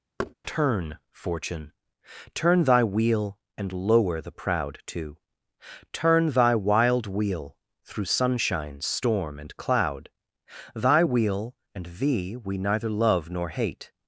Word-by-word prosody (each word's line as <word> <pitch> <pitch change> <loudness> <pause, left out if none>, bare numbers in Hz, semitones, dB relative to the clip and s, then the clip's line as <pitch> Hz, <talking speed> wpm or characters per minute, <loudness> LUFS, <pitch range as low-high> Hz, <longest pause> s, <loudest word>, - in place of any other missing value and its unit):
Turn, 105 - -1
Fortune, 80 -2 -6 0.6
turn 175 +1 +4
thy 125 -3 +6
wheel 105 -1 0 0.2
and 100 -2 -5
lower 95 -3 +2
the - - -12
proud; - - -3
too 80 -2 -8 0.7
Turn 165 0 +3
thy 120 -3 +5
wild 110 +3 +3
wheel 95 -7 -4 0.3
through 105 - -6
sunshine, 95 - 0
storm, 90 -11 -1
and 75 - -13
cloud; - - -1 0.6
Thy 130 +9 +5
wheel 115 - 0 0.2
and 90 -3 -9
thee 95 +2 -2
we 95 -5 -6
neither 105 +4 -1
love 105 -7 +1
nor 90 -1 -4
hate. 80 - -5
105 Hz, 120 wpm, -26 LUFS, 90-120 Hz, 0.7 s, thy